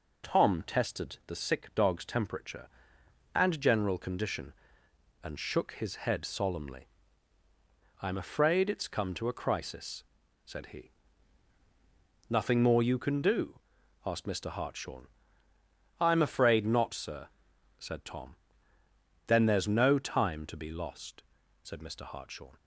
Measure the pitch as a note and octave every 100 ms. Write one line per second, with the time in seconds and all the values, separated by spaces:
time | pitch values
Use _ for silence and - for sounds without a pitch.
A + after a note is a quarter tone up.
0 | _ _ - F#3+ B2+ E2+ - C3 A#2 -
1 | D2 - - F2 - D#3 - - G2+ E2+
2 | - A#2+ G2+ - - B1+ B1+ _ _ _
3 | _ _ _ E3 F#3 D#3 C3+ A2 G#2 F#2
4 | - F2+ G#2 - C#2 - _ _ _ _
5 | _ _ D#2+ D2 - D#3+ - - G#2 -
6 | - F2+ - - G2 F2 C#2+ C2 - _
7 | _ _ _ _ _ _ _ _ _ _
8 | F#2+ F#2+ - - D3+ F3+ F#3+ G#3 - -
9 | F#2+ F2+ A#2 - - F#2+ - - - -
10 | _ _ _ _ - D2+ - D2+ - _
11 | _ _ _ _ _ _ _ _ _ _
12 | _ _ _ A2+ G#2 A#2+ A#2+ A#2+ A#2+ B2+
13 | - C#3+ E3 G3 - - _ _ _ _
14 | G2 E2+ - F2+ F2+ F2+ D#2 - - C2
15 | B1+ _ _ _ _ _ _ _ _ _
16 | E3+ E3 D3 - B2 A2+ G#2+ A#2+ A2+ -
17 | - D2 C#2+ _ _ _ _ _ - D#2
18 | - D#2 C2 - _ _ _ _ _ _
19 | _ _ - A#2 A2+ G#2 G2 G#2+ C3 C#3+
20 | - C3+ G2+ D#2 D#2 D#2 D#2 E2 E2 -
21 | - - _ _ _ _ - D#2 D#2+ -
22 | D2+ C#2+ C2 - C2 -